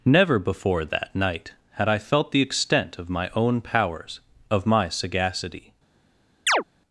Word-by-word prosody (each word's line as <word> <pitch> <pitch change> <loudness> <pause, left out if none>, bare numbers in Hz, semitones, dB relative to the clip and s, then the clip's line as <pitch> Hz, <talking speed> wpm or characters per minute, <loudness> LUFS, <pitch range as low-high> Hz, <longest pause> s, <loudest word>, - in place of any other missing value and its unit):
Never 145 - +6
before 95 -2 -2
that 75 - -4
night 95 -3 -3 0.2
had 105 - -2
I 110 0 +3
felt 145 +8 0
the 140 - +4
extent 135 - +1
of 90 0 -11
my 90 0 -3
own 120 +2 +1
powers, 105 -9 -2 0.3
of 105 -4 0
my 110 -4 +3
sagacity. 95 +2 -4
100 Hz, 140 wpm, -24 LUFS, 90-115 Hz, 0.3 s, Never